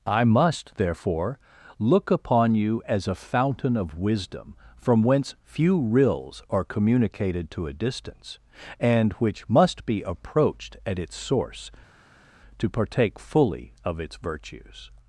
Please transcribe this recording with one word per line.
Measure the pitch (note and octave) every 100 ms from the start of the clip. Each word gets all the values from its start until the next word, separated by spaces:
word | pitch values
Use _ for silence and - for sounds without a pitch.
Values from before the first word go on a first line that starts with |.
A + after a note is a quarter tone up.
I | - G#2+
must, | A#2+ A2 E3 - - -
therefore, | F#2 E2 G2+ E2 F#2 C#3+ _ - - -
look | G#2+ F#3 -
upon | F3+ - A#2 A#2
you | A2 G#2+ A2+ -
as | G#2 G2
a |
fountain | F#2 - D3 C#3 C3 C3+ A#2
of | F2 D#2
wisdom, | G2+ A2 F#2 - A1 - -
from | - - A2+
whence | A2+ C#3 C3+ -
few | _ - E3 F#3+
rills | A#2 A#2+ C3 D2 C2+ - -
are | G2+
communicated | F2+ - G#2 B2 A2 - G2 F2 D#2+
to | - D#2
a |
distance, | D2 A2+ - - - - - _ - - -
and | A#2+ A#2 A2
which | - A2+ - -
must | A#2+ F3+ -
be | - G#2
approached | F#2+ F2+ - D3+ B2+ - - - -
at | F2+
its | E2
source, | - - C3 C#2+ - - - - _ _ - _ _ - -
to | A2
partake | - G#2 - G#2+ -
fully | - D#3 B2 B1+ - _ -
of | E2
its | D#2+ -
virtues. | F2+ D#2 - A#1+ G1+ - - -